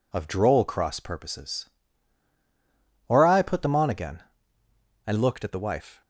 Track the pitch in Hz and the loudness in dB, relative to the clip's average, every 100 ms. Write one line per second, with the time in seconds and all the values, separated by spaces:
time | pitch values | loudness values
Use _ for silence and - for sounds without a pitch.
0 | _ 95 78 95 113 135 104 - 80 - | _ -8 -4 2 4 4 2 -2 -4 -6
1 | - 82 76 - 69 - - _ _ _ | -10 -12 -10 -14 -12 -14 -14 _ _ _
2 | _ _ _ _ _ _ _ _ _ _ | _ _ _ _ _ _ _ _ _ _
3 | _ 120 160 190 185 180 147 147 156 92 | _ 4 6 4 2 -2 0 0 0 -4
4 | 82 80 _ _ _ _ _ _ _ _ | -8 -12 _ _ _ _ _ _ _ _
5 | - 107 123 - 104 92 104 78 - - | -4 0 0 -2 -10 -6 -6 -8 -10 -20